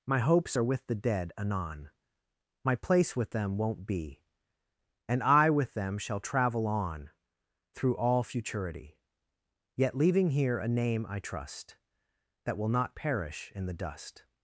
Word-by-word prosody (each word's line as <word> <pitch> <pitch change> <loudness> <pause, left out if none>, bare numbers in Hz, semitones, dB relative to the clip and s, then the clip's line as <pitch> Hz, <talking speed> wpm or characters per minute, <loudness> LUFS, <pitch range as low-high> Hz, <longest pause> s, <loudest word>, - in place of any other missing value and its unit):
My 135 0 +2
hopes 165 +3 +4
are 120 - +3
with 130 +2 -1
the 120 - -2
Dead; 100 -6 -1
anon 85 -8 -4 0.7
My 130 -1 +3
place 180 +6 +3
with 120 -4 -2
them 100 -3 -2
won't 110 -3 -2
be, 80 -9 -6 0.8
And 125 +2 +1
I 150 +4 +8
with 145 -5 +2
them 100 -1 -3
shall 100 -1 -4
travel 125 -2 +1
on 90 -9 -3 0.6
Through 125 -2 +1
all 125 +1 +2
Futurity; 95 - -6 0.8
Yet 130 0 +1
leaving 180 +3 +5
here 135 -4 +1
a - - -4
name, 120 -1 0
I 100 +1 -5
trust, - - -9 0.7
That - - -2
will 105 +1 -2
not 125 +1 0
perish 105 - -4
in 95 -1 -5
the 90 - -5
dust. 85 - -10
115 Hz, 155 wpm, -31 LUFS, 100-130 Hz, 0.8 s, I